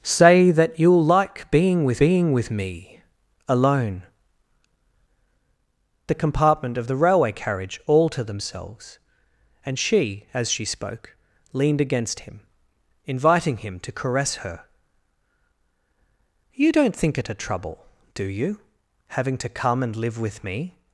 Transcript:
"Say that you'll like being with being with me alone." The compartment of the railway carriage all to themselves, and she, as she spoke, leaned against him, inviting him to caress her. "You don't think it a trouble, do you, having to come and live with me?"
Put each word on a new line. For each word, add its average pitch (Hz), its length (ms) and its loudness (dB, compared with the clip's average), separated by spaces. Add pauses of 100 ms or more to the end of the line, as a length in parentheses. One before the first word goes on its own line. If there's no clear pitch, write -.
"Say 180 460 6
that 165 300 2
you'll 170 240 6
like 185 480 0
being 175 320 2
with 127 180 0
being 170 320 4
with 120 180 0
me 92 540 -8 (440)
alone." 123 580 0 (2000)
The - 140 -4
compartment 151 560 0
of 120 100 -6
the 131 80 -2
railway 160 360 2
carriage 95 540 -8
all 156 240 4
to 127 140 -6
themselves, 101 760 -12 (680)
and 131 140 -6
she, 110 560 0
as 120 160 -4
she - 160 -4
spoke, - 500 -10 (380)
leaned 143 260 0
against 127 420 -4
him, 107 200 -20 (640)
inviting 143 520 0
him 92 240 -12
to - 100 -12
caress 135 440 -4
her. - 300 -12 (1900)
"You 302 180 2
don't 285 240 2
think 151 240 0
it 117 100 -6
a 107 60 -6
trouble, 90 500 -8 (300)
do 101 80 -6
you, 117 380 -4 (480)
having 131 280 -4
to 123 120 -8
come 127 340 -2
and 110 120 -4
live 113 220 -6
with 110 260 -8
me?" 110 360 -8 (140)